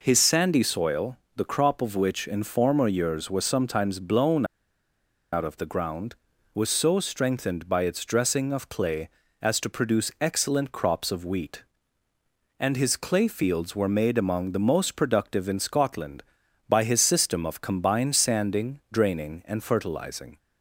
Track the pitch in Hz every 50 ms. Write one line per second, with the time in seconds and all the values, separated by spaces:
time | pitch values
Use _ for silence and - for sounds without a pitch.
0 | - 135 127 110 - - 160 160 180 185 160 135 107 - - 98 82 80 73 76
1 | 92 127 131 _ _ _ _ - 98 - - - 143 143 139 - 127 110 98 95
2 | 95 95 92 - - - 101 104 107 - - 123 120 135 143 147 131 107 95 90
3 | 85 82 80 78 - - 95 95 - - - 131 131 123 - 110 101 101 92 92
4 | 92 87 107 117 135 156 165 151 113 - _ _ _ _ _ _ _ _ _ _
5 | _ _ _ _ _ _ - 85 82 78 - - 87 78 - 92 85 80 78 80
6 | 101 120 - _ _ _ _ _ _ _ _ 101 110 - - - - 160 180 196
7 | 180 - - - 135 127 131 120 - 101 87 82 82 90 95 90 90 87 85 -
8 | - - 110 117 123 - - 143 135 139 139 135 - _ - - 98 82 80 78
9 | 80 - _ _ _ _ _ _ - 110 110 - - 117 - - 127 110 113 110
10 | - - - _ 151 160 - - - 139 143 139 143 135 - - - 90 85 -
11 | - - 101 87 87 87 95 92 78 - - - - _ _ _ _ _ _ _
12 | _ _ _ _ _ _ _ _ _ _ _ _ 127 135 139 123 139 120 - -
13 | - - 180 185 226 220 - - - 92 87 82 85 - - 104 98 98 101 107
14 | 110 120 120 117 98 92 90 90 92 95 90 95 104 117 143 185 185 - - -
15 | 156 131 113 104 - _ - 101 90 98 98 98 - - - 147 143 123 - -
16 | 78 71 69 64 - _ _ _ _ _ _ _ _ - 107 110 110 113 120 113
17 | - - - - - - - 87 82 80 - - - - 98 92 87 98 104 117
18 | 127 143 143 - - 127 117 107 104 101 92 104 110 127 139 - _ _ 107 113
19 | 107 98 90 80 76 76 80 85 - - 104 110 - - 120 107 - 95 80 65
20 | 65 67 - - 67 60 - _ _ _ _ _